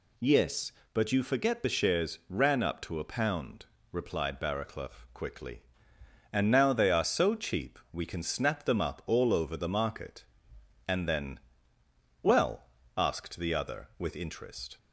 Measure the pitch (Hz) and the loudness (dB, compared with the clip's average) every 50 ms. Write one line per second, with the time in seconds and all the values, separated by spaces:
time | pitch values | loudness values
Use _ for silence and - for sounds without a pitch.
0 | _ _ _ _ 117 135 147 127 92 73 - - - - _ - _ _ _ 113 | _ _ _ _ 4 6 6 6 6 4 -2 -6 -8 -8 _ -18 _ _ _ 0
1 | 110 - 131 131 127 - 135 120 - 226 233 - - 117 - - - 98 87 85 | 2 4 2 0 2 0 -2 0 2 0 0 0 -2 -2 0 2 2 4 4 4
2 | 82 78 - - _ _ 90 101 135 147 143 127 107 76 - - - - 85 78 | 0 -2 -4 -12 _ _ 0 2 4 4 4 2 0 0 -2 -4 -8 -6 -6 -6
3 | 76 - - 120 113 110 95 82 67 57 - - - _ _ _ _ _ - 87 | -6 -4 -2 -2 0 0 0 -2 -4 -8 -12 -16 -20 _ _ _ _ _ -8 -6
4 | - - - 82 71 71 69 65 76 76 71 69 71 - - 73 67 67 - - | -6 -4 -4 -2 -2 -2 -2 -4 -4 -4 -2 -4 -6 -8 -8 -8 -8 -8 -10 -18
5 | - - - - 80 71 - - 69 64 58 - _ _ _ _ - - - _ | -20 -20 -10 -8 -8 -8 -8 -10 -12 -12 -12 -12 _ _ _ _ -20 -20 -20 _
6 | - - - - _ _ - 104 101 107 120 135 139 139 131 110 104 95 87 82 | -20 -20 -20 -20 _ _ -2 0 2 4 6 6 6 4 4 4 4 4 4 4
7 | 82 - - - 175 196 226 220 - - - 80 65 65 - - - _ - 85 | 2 0 0 2 2 2 2 -2 -4 -4 -4 -4 -4 -6 -14 -20 -20 _ -6 -6
8 | 85 - - 87 80 - - - 123 143 - - - 135 123 107 82 71 67 - | -6 -4 -4 -6 -6 -6 -4 0 0 0 0 0 0 0 2 2 0 -2 -4 -6
9 | - - 113 123 127 120 104 85 80 71 82 76 87 85 95 107 113 110 - - | -2 0 2 2 4 4 2 2 2 -2 -4 -4 -4 -2 0 0 0 -2 -4 -8
10 | - - - - - _ _ _ _ - - - - _ _ _ _ - 92 92 | -12 -14 -14 -20 -20 _ _ _ _ -20 -20 -20 -20 _ _ _ _ -4 -2 -2
11 | 90 82 80 76 71 69 64 - _ - _ _ _ _ _ _ _ _ _ _ | 0 0 0 -2 -2 -6 -10 -12 _ -20 _ _ _ _ _ _ _ _ _ _
12 | _ _ _ _ - 180 233 240 - 60 55 - - _ _ _ - - _ - | _ _ _ _ 4 4 6 6 4 2 -2 -8 -16 _ _ _ -20 -8 _ 0
13 | 87 73 - - - - - - 85 82 80 76 67 67 58 52 53 - - _ | 0 0 0 -4 -12 -14 -8 -4 -2 0 0 0 0 -2 -6 -10 -12 -16 -8 _
14 | 87 80 - 76 87 80 - - - - - - - - - _ _ _ | -4 -4 -4 -4 -6 -6 -8 -10 -14 -14 -12 -12 -12 -14 -14 _ _ _